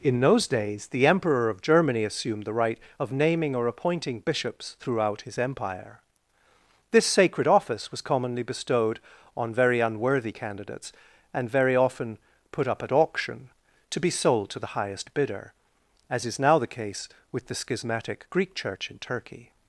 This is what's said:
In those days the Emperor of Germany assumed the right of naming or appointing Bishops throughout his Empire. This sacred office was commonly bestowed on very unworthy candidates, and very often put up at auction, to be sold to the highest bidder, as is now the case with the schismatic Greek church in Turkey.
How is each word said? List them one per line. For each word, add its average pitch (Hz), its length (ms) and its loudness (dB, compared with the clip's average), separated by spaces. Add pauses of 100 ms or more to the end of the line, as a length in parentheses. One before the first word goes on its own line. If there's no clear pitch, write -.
In 127 160 2
those 190 280 4
days 107 420 -4
the 127 160 2
Emperor 151 420 2
of 104 140 -4
Germany 151 420 4
assumed 107 420 -4
the 107 80 -6
right 113 260 0 (220)
of 127 100 -4
naming 151 420 0
or 120 140 0
appointing 143 540 -4
Bishops - 580 -6
throughout 107 440 -2
his 123 140 -12
Empire. 107 640 -6 (920)
This 226 120 8
sacred 165 440 4
office 165 420 2
was 127 100 -10
commonly 123 420 -2
bestowed 117 580 0 (340)
on 113 180 -4
very 123 280 4
unworthy 113 500 0
candidates, 101 640 -10 (400)
and 123 160 -2
very 131 260 4
often 127 440 2 (320)
put 139 160 -2
up 117 160 -2
at - 100 -4
auction, 131 560 0 (400)
to - 120 -4
be 175 80 2
sold 120 400 2
to - 100 -10
the - 140 -8
highest 98 400 -6
bidder, 110 400 -4 (560)
as 120 160 -4
is 113 140 -6
now 147 200 6
the 185 80 -2
case 104 400 -10 (240)
with - 160 -6
the 123 80 -6
schismatic 113 720 -6
Greek 185 240 -2
church - 380 -8
in 110 80 -18
Turkey. - 520 -8 (180)